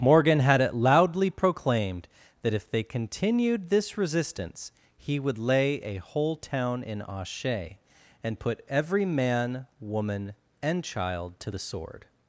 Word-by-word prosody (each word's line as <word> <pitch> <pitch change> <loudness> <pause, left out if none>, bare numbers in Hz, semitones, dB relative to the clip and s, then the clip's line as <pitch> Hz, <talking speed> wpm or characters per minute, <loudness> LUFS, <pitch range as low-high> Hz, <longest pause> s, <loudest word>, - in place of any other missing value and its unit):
Morgan 155 +3 +8
had 135 0 +6
it 130 - +2
loudly 165 +10 +5
proclaimed 115 - 0 0.3
that 115 -2 0
if 100 -4 -4
they 115 -1 0
continued 200 - 0
this 205 +1 +1
resistance 165 - -3 0.3
he 145 - -3
would 135 -4 -2
lay 135 +4 +2
a 105 -1 -6
whole 150 - -2
town 125 -4 -3
in 105 -2 -7
ashe, 95 0 -5 0.4
and 115 -1 -5
put 115 -2 -3
every 170 +9 +1
man, 125 -4 0
woman, 105 -1 -4 0.3
and 165 +4 -1
child 90 -4 -5
to - - -8
the - - -6
sword. - - -9
130 Hz, 140 wpm, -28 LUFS, 105-160 Hz, 0.4 s, Morgan